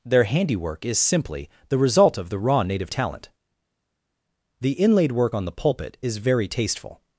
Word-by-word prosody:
Their 125 0 +4
handiwork 105 - -2
is 115 -1 -2
simply 115 - +1 0.2
the 135 - +1
result 135 +9 +5
of 95 -2 -9
the 100 - -4
raw 135 +4 +2
native 95 -1 -5
talent. - - -5 1.3
The 135 +2 0
inlaid 185 - +3
work 120 -2 0
on 100 -4 -3
the 85 - -6
pulpit - - -3
is 120 -4 -4
very 115 -2 0
tasteful. 110 -7 -4
120 Hz, 165 wpm, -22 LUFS, 95-135 Hz, 1.3 s, result